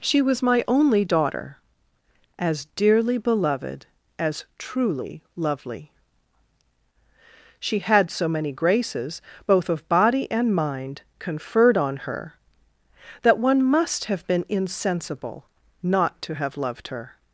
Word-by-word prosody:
She 285 -2 +4
was 265 -2 +1
my 245 -1 +3
only 245 -5 +4
daughter, 160 -6 -1 0.8
as 160 -5 -2
dearly 225 +4 +3
beloved 150 - -1 0.3
as 155 -2 -3
truly 210 - -4
lovely. 145 -4 -5 1.7
She 215 - -1
had 205 -3 +4
so 170 - -2
many 155 -2 -2
graces 170 - -1 0.2
both 190 -4 +4
of 160 -2 -3
body 225 +11 +3
and 225 -3 +1
mind 140 -3 -4 0.2
conferred 225 +9 +3
on 140 -1 0
her, - - -9 0.9
that 230 -2 +7
one 265 +3 +3
must 305 +6 +2
have 200 -5 -4
been 175 -1 0
insensible 190 -6 -4 0.4
not 180 -2 +1
to 160 - -7
have 140 -2 -4
loved 130 -4 -6
her. - - -11
180 Hz, 120 wpm, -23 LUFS, 150-230 Hz, 1.7 s, that